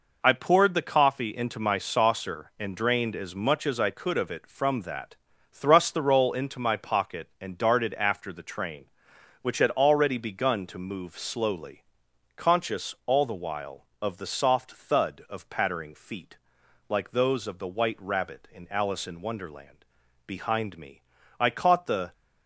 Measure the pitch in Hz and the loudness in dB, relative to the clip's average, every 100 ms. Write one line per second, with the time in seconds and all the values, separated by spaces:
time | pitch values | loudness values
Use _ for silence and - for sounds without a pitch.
0 | _ _ 131 127 - 185 196 175 - 151 | _ _ 4 4 4 6 6 2 0 4
1 | 139 131 113 - 123 113 107 98 - - | 4 2 -8 -4 -6 -2 0 0 -2 2
2 | 110 120 98 80 - - 101 90 117 123 | 2 2 -6 -10 -12 -10 -8 -2 0 0
3 | 117 101 95 92 113 151 151 120 104 - | -2 -6 -8 -4 0 0 0 0 -2 -2
4 | 180 147 90 82 - - 139 127 87 69 | -2 -2 -4 -8 -14 -4 -2 -2 -6 -10
5 | 62 - _ _ _ - 139 165 - 165 | -12 -20 _ _ _ -4 6 6 6 -2
6 | 139 135 127 127 135 - 120 107 - 104 | 4 4 4 0 -6 -4 -2 -2 0 -2
7 | 95 85 80 _ 95 90 113 120 113 - | -2 -8 -12 _ -12 -2 2 2 0 0
8 | 101 101 101 85 - - 90 73 - _ | 0 0 -6 -12 -12 -8 -8 -8 -18 _
9 | _ - - _ 127 - 123 127 139 147 | _ -20 -20 _ -6 2 2 4 4 4
10 | 143 123 110 95 131 110 90 95 92 98 | 2 0 -6 -2 -2 -2 -4 -10 -8 -8
11 | 87 - - 120 110 90 71 69 _ _ | -8 -10 -10 -2 -2 -2 -10 -16 _ _
12 | _ _ _ - 170 175 - 101 - - | _ _ _ -2 2 2 0 -6 -6 -10
13 | - 139 135 95 85 76 73 69 _ _ | 0 0 0 -4 -6 -6 -10 -14 _ _
14 | 104 90 95 - 135 127 - - - 143 | -6 -6 -10 -2 2 2 -2 -20 0 0
15 | 87 73 - 98 - - 98 85 78 76 | 0 -4 -14 -14 -8 -2 -2 -2 -10 -16
16 | - 107 - - _ _ _ _ _ 104 | -12 -14 -14 -20 _ _ _ _ _ -4
17 | 95 120 127 131 107 90 92 98 113 - | -2 0 0 0 -4 -8 -8 -2 -2 -2
18 | 95 95 87 69 - 95 87 101 101 92 | -2 -2 -2 -10 -18 -20 -8 -2 -2 -4
19 | - 85 95 113 85 71 71 _ _ _ | -8 -8 -8 -8 -10 -14 -20 _ _ _
20 | _ _ - 92 - 110 107 85 71 69 | _ _ -12 -8 -2 -2 -2 -10 -18 -20
21 | _ _ _ _ 120 - 180 175 - 101 | _ _ _ _ 0 2 4 4 2 -2
22 | 87 _ _ _ | -2 _ _ _